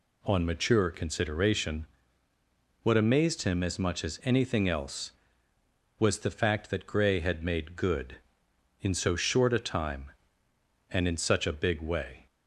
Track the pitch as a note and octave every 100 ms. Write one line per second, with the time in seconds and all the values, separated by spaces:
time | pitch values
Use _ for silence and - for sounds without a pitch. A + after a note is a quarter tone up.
0 | _ _ - F#2+ E2+ D#2+ - A#2 F2+ -
1 | D#2+ - D#2 D#2 G#2 G#2 - D#2 D#2 _
2 | _ _ _ _ _ _ _ _ A2 A2
3 | A2 C#3 E3 - G#2 F2+ F2+ - F#2 F2
4 | D#2+ - B2+ B2+ B2 A2+ F#2+ D#2+ C#2 -
5 | - _ _ _ _ _ _ _ _ _
6 | A2 F#2+ G#2 - A2 G#2 - F#2+ - G#2
7 | G#2 F#2 E2+ E2 E2+ E2+ D#2 F2 F#2+ D2+
8 | B1+ - _ _ _ _ _ _ G2+ F#2
9 | G2 E2+ - B2+ B2 A#2 - F2 D2+ C#2
10 | C#2 - _ _ _ _ _ _ _ F#2+
11 | F2+ E2+ - G2 F2+ D2 F#2 D#2 D#2 E2
12 | C2+ - _ _